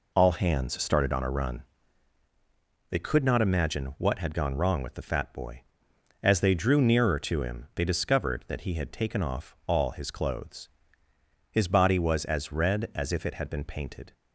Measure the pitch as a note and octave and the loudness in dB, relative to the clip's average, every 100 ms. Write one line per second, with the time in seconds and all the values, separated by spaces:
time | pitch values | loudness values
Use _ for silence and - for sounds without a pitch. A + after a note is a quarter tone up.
0 | _ - F#2 E2+ F2+ D2 B1+ - - D2 | _ 4 4 4 0 2 -2 -6 0 2
1 | C2+ C2+ C2 C#2 C2 A1+ - _ _ _ | 2 -2 -2 -2 -4 -6 -12 _ _ _
2 | _ _ _ _ _ _ _ _ _ C#3 | _ _ _ _ _ _ _ _ _ -6
3 | - D3+ C3+ A#2+ G#2 F#2 D#2+ D2 C2+ - | 0 2 4 4 4 2 2 -2 -6 -2
4 | F#2 - E2 D#2+ C#2+ C2+ F2+ D#2+ B1 - | -2 0 -2 -2 -2 0 0 0 -4 -10
5 | - D2 C#2+ - A#1+ A#1 _ _ _ _ | -4 -4 -4 -8 -10 -12 _ _ _ _
6 | _ _ G#2 G2 G2 F2+ G#2 D3 A#2+ A#2 | _ _ 2 4 4 2 2 4 4 4
7 | A#2 D2 - D#2+ B1 A#1+ C2 - F2 F2 | 4 0 -2 -2 -2 -6 -8 -4 -2 -2
8 | - C3+ D#2 A#1+ - - F#2 E2 C2 - | 0 0 0 -6 -6 -6 -4 -4 -6 -4
9 | A2 G#2 D#2 C2 - _ - E2 C2 D2+ | -4 0 -2 -4 -8 _ -2 0 0 -4
10 | C#2+ - D2 A1+ - - - _ _ _ | -10 -4 -2 -2 -10 -16 -20 _ _ _
11 | _ _ _ _ _ A2+ F#2 G2 F#2 F#2 | _ _ _ _ _ -2 2 4 4 4
12 | E2 D#2+ - D2+ - D2+ E2+ G#2 A2 - | 2 0 0 -4 -4 0 2 0 -4 -4
13 | D2 E2+ D#2 - D2 D2+ C#2+ - C#2 - | -4 -2 -4 -6 -6 -4 -6 -6 -8 -10
14 | C#2 _ _ | -16 _ _